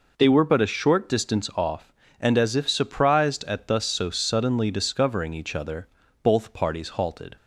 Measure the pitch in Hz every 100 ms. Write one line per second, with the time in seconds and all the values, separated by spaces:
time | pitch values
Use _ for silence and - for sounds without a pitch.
0 | _ - 135 139 156 143 107 - 143 180
1 | 190 120 - 107 - - 82 78 _ _
2 | _ _ 117 117 113 127 143 - 139 -
3 | 139 151 151 139 - 104 - 110 - -
4 | 90 - - 113 123 123 107 98 - -
5 | 135 110 80 80 78 78 76 78 87 _
6 | _ _ 113 113 110 - 82 80 - -
7 | 87 - 50 -